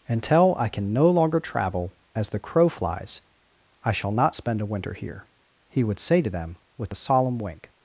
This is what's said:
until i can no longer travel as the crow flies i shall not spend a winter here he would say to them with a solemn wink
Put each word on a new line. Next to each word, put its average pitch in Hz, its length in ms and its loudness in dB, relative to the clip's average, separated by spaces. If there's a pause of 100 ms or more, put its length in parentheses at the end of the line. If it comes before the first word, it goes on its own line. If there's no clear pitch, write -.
until 156 500 4
i 117 100 0
can 101 260 -4
no 143 160 6
longer 165 300 2
travel 92 540 -2 (220)
as 110 160 -2
the 104 80 -4
crow 170 300 4
flies - 520 -4 (640)
i 117 80 2
shall 101 200 -2
not 117 260 0
spend 110 280 -4
a 104 40 -4
winter 92 280 -6
here 95 320 -12 (440)
he 131 140 0
would 104 160 -2
say 175 220 2
to 117 80 -2
them 85 280 -8 (200)
with 107 160 -8
a 101 40 -8
solemn 131 420 2
wink 92 340 -10 (120)